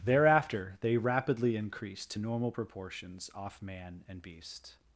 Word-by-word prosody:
Thereafter 135 -8 +5
they 115 +1 +3
rapidly 125 0 +1
increased 105 -2 -8
to - - -6
normal 115 +2 -2
proportions 95 -5 -9
off 100 +1 -11
man 90 -2 -13
and 95 -2 -14
beast. 85 -3 -15
105 Hz, 135 wpm, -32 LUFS, 95-120 Hz, -, Thereafter